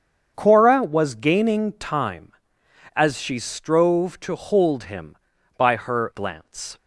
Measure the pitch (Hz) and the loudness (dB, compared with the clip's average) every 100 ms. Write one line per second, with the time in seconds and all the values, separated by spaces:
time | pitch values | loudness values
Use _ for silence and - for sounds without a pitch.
0 | _ _ _ - 202 214 233 269 196 156 | _ _ _ -2 6 6 6 4 0 -2
1 | 151 110 143 185 226 214 214 - - 151 | -2 -2 0 2 0 -2 -4 -8 -6 -4
2 | 113 87 - _ _ _ _ _ - - | -4 -8 -18 _ _ _ _ _ -8 0
3 | 151 123 - 123 - - - 160 175 175 | 0 0 -8 -8 -10 -12 0 2 4 2
4 | 180 - - 165 - 208 170 135 98 98 | -4 -10 -12 -12 -2 2 2 -2 -8 -12
5 | 78 _ _ _ _ - 123 113 - 120 | -14 _ _ _ _ 0 2 2 -4 -4
6 | 113 - 98 78 _ - - - | -4 -6 -10 -10 _ -16 -16 -16